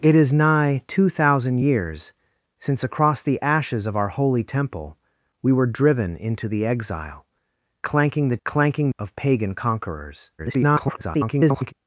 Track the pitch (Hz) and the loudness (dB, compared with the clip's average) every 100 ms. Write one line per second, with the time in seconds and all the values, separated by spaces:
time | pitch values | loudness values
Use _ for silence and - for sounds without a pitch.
0 | 156 160 139 147 156 151 147 135 - - | 6 6 6 4 4 4 2 0 -2 2
1 | 190 - 147 143 123 127 139 120 85 78 | 2 4 2 2 0 0 2 2 -2 -8
2 | - _ _ _ _ _ - 139 - - | -14 _ _ _ _ _ -4 -2 -4 0
3 | 151 139 - 127 143 156 139 117 104 104 | 2 2 -2 -2 0 0 -2 -4 -2 -2
4 | 101 - 139 123 107 135 139 85 76 - | -2 0 0 0 -2 -4 -4 -6 -12 -16
5 | _ _ _ _ 127 131 123 117 147 127 | _ _ _ _ 2 2 2 4 2 4
6 | 95 80 110 113 110 104 107 123 104 82 | -2 -4 -6 -4 -2 -2 -2 -2 -4 -8
7 | 78 73 _ _ _ _ _ _ - 147 | -10 -16 _ _ _ _ _ _ -2 2
8 | 147 151 139 120 - 151 147 143 143 - | 2 0 -2 -2 -2 0 0 0 -2 -2
9 | 104 - 139 127 104 95 120 113 - 78 | -10 -4 -2 0 -2 -4 -4 -4 -6 -10
10 | 73 73 - - 80 135 147 147 135 - | -12 -18 -20 -10 -6 0 2 2 -2 -6
11 | 92 82 113 143 151 135 123 - | -6 -2 -2 2 2 0 -6 -10